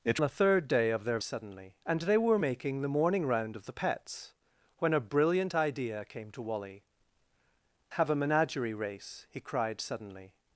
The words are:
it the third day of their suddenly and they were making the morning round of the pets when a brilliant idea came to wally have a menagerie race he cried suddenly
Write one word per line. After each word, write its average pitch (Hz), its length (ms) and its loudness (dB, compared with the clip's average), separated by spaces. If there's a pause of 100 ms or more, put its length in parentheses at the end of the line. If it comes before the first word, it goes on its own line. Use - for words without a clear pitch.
it 117 160 2
the 151 100 2
third 190 400 4
day 117 220 4
of 110 140 0
their 117 180 0
suddenly 98 520 -10 (120)
and 165 140 0
they 196 160 2
were 226 220 4
making 139 440 -2
the 139 80 -2
morning 160 380 2
round 113 300 0
of 101 100 -12
the 127 60 -12
pets - 600 -6 (460)
when 160 160 2
a 151 60 4
brilliant 160 540 2
idea 127 500 -2
came 107 280 -12
to 131 100 -10
wally 101 420 -6 (1080)
have 156 180 2
a 151 60 2
menagerie 143 580 2
race 104 560 -6
he - 100 -12
cried 113 420 -4
suddenly 95 520 -10 (220)